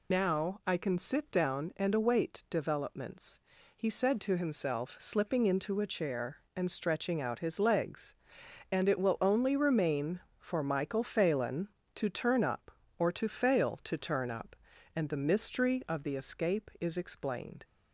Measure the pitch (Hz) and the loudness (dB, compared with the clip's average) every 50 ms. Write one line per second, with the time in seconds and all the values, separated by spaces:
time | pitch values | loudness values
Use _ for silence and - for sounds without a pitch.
0 | _ _ 185 185 196 180 160 151 156 180 196 214 _ 190 185 180 - 196 185 180 | _ _ 0 0 2 2 2 0 0 -2 -4 -4 _ -2 -2 0 0 0 0 0
1 | - - 254 294 294 _ - 190 160 135 131 139 151 175 - - 196 196 202 220 | 0 0 -2 -2 -2 _ 0 2 2 2 0 -2 -4 -6 -4 -2 -2 0 0 2
2 | 214 233 247 233 - - - - - _ - 165 139 160 151 147 143 - _ 135 | 2 4 4 2 2 0 -4 -16 -10 _ -4 -2 0 0 -2 -2 -2 -6 _ -8
3 | 127 - - - - - - - _ _ _ - - - _ _ - 220 214 - | -8 -8 -10 -12 -14 -16 -16 -18 _ _ _ -20 -20 -20 _ _ -4 -4 -2 0
4 | - 254 277 202 - - 190 175 180 160 147 - - 139 123 117 123 - - - | 0 0 0 0 0 -2 0 0 0 -2 -4 -4 -2 -2 -2 -2 -4 -6 -8 -8
5 | - - - 214 214 - 262 247 233 196 185 190 - - 196 202 208 196 - - | -8 -2 0 0 0 2 2 4 4 4 4 2 0 -2 -2 -2 -2 -4 -4 -4
6 | 160 143 123 120 120 123 147 - _ _ _ 185 180 180 - - - 175 160 156 | -4 -2 -2 -2 -4 -4 -6 -12 _ _ _ -4 -4 -2 -4 -2 0 0 0 0
7 | - - 170 156 135 123 120 - 170 165 - - 202 226 220 160 110 104 - - | 0 -2 -2 -2 0 -2 -2 -2 -4 -4 0 2 2 4 4 2 2 -2 -8 -14
8 | - - - _ _ _ - - - - - - - _ 190 185 190 196 196 - | -16 -16 -16 _ _ _ -20 -20 -20 -20 -20 -20 -6 _ 0 2 4 4 2 4
9 | 190 196 151 - 180 196 202 233 254 262 277 277 294 285 262 220 180 165 151 143 | 2 2 2 4 4 4 4 4 2 2 2 2 2 4 4 4 4 2 2 0
10 | 143 156 180 180 - _ _ _ - - - 160 139 139 139 139 147 - - 220 | -2 -4 -4 -6 -10 _ _ _ -8 -4 -2 -2 0 0 0 0 0 0 -2 -2
11 | 240 - - 226 196 175 151 135 123 120 127 151 196 - _ _ _ _ _ - | -2 0 2 4 4 6 4 4 2 0 -2 -4 -4 -6 _ _ _ _ _ -4
12 | - 202 - - - 240 262 254 180 131 107 - _ - _ _ _ _ _ _ | -4 -2 -2 0 0 2 4 4 4 2 0 -2 _ -20 _ _ _ _ _ _
13 | 170 170 175 - 226 214 - - - 254 269 233 147 117 107 - _ - 160 - | 0 0 0 0 -4 -4 -2 0 2 4 4 4 4 2 0 -6 _ -6 -6 -4
14 | - - 156 135 127 120 117 113 - - - _ - _ - - - _ _ 165 | -2 -2 0 0 0 -2 -4 -6 -8 -12 -16 _ -20 _ -20 -20 -20 _ _ -4
15 | 156 143 156 143 139 147 180 220 - - - - 254 254 254 254 - - 165 151 | -2 -2 -2 0 2 2 2 2 0 -4 -2 0 2 2 2 -2 -2 -4 -4 -4
16 | 143 147 139 135 - - - - 165 170 190 214 - - - - 180 170 165 180 | -2 -4 -4 -4 -4 -6 -4 -2 0 0 0 -2 -4 -8 -10 -6 -6 -4 -4 -4
17 | 175 - - _ - 139 127 - - - - 135 - _ _ _ _ _ | -6 -8 -10 _ -4 -4 -4 -4 -8 -12 -14 -16 -20 _ _ _ _ _